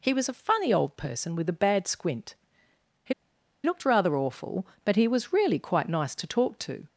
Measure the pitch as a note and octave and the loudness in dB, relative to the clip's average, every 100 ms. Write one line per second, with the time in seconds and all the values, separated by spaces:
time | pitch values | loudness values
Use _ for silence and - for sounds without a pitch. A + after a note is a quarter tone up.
0 | - C4 C4 B3+ - A4 F4+ F3 C#3 - | 2 0 -2 -6 0 0 2 2 0 -4
1 | D3 B2 E3+ E3 E3 E3 G3+ G3+ F#3 - | -8 -6 -6 -2 -4 2 2 2 0 -4
2 | F3+ A#2+ - - _ _ _ _ _ _ | -4 -4 -8 -20 _ _ _ _ _ _
3 | - C4 _ _ _ _ D#4 F4+ C4+ A3+ | -8 -8 _ _ _ _ -4 -2 2 2
4 | F3+ C#3+ C3+ - - - - _ - G3+ | 4 0 -2 -6 -6 -6 -8 _ 0 2
5 | A3+ B3 - F#4+ G4 E3+ - E3+ - E3 | 4 2 0 2 2 0 0 0 0 -2
6 | C#3+ - - - B3 A#3 - A#2 - | -2 -6 -4 0 0 -2 -10 -10 -12